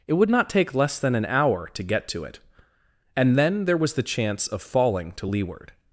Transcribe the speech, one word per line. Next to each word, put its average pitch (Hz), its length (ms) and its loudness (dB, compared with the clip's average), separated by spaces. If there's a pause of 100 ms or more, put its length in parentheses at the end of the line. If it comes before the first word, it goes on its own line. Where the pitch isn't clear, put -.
It 151 60 0
would 202 160 4
not 240 200 2
take 185 240 0
less 135 260 0
than 127 160 2
an 107 100 0
hour 110 420 0
to - 160 -10
get 98 260 -2
to 82 140 -8
it, 65 160 -14 (760)
and 131 200 4
then 180 300 2
there 175 120 2
was 156 160 0
the 127 100 -2
chance 107 440 -2
of 101 140 -6
falling 98 520 0
to - 140 -8
leeward. 98 480 -4 (200)